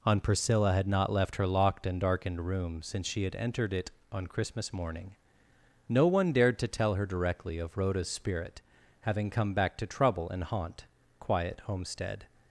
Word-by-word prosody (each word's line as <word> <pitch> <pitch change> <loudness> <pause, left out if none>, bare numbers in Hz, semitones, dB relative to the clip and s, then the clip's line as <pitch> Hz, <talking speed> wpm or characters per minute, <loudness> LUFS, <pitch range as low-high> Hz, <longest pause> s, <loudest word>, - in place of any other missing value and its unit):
Aunt 105 -3 +4
Priscilla 105 -1 +4
had 95 +1 +2
not 95 0 +2
left 95 -2 +1
her 100 - +1
locked 95 +1 +3
and 90 -1 -2
darkened 95 -2 -1
room 90 -3 -3
since 95 +2 -6
she 105 - -2
had 95 - -3
entered 115 -3 -2
it 90 -1 -3 0.2
on 95 -2 -5
Christmas 110 +3 -4
morning. 85 0 -7 0.8
No 130 +7 +6
one 185 -1 +5
dared 125 -3 +6
to 120 - 0
tell 105 -3 +1
her 100 +2 0
directly 90 -3 -3
of 85 +2 -7
Rhoda's 95 -2 0
spirit - - -5 0.4
having 105 -1 -1
come 100 -1 0
back 95 -2 +1
to - - -5
trouble 85 0 +2
and 90 -1 -5
haunt - - -6 0.3
quiet 90 +4 -1
homestead. 95 -4 -6
95 Hz, 180 wpm, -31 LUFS, 90-105 Hz, 0.8 s, No